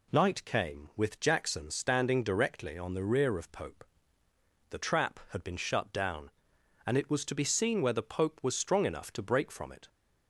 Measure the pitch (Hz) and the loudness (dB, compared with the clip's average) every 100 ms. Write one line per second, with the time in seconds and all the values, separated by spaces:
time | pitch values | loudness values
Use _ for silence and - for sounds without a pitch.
0 | _ 143 190 - - 117 82 73 71 - | _ 4 4 2 -2 0 0 -6 -12 -2
1 | 107 - 147 160 - - 76 - - 127 | -2 2 2 2 0 -6 -6 -4 2 2
2 | 127 131 107 95 131 - 82 82 90 92 | 4 2 2 2 0 0 -8 -6 -4 -2
3 | 98 127 139 92 - - 69 - - _ | 0 2 2 0 -6 -12 -12 -12 -20 _
4 | _ _ _ _ _ _ _ - - 165 | _ _ _ _ _ _ _ -8 0 0
5 | 139 - - 98 92 87 - 117 - 101 | 0 -4 -8 -8 -6 -6 -2 -2 -2 -2
6 | 98 78 71 _ _ _ _ _ - 127 | -2 -4 -10 _ _ _ _ _ 0 0
7 | - 147 - 147 143 - 226 220 127 117 | 2 -2 -2 -2 0 2 2 2 2 0
8 | - - 156 - 127 - - 196 147 76 | -2 0 0 0 -2 -2 0 2 2 -2
9 | - - 101 127 - - 67 65 - _ | -8 -8 0 0 0 -8 -12 -12 -20 _
10 | _ _ | _ _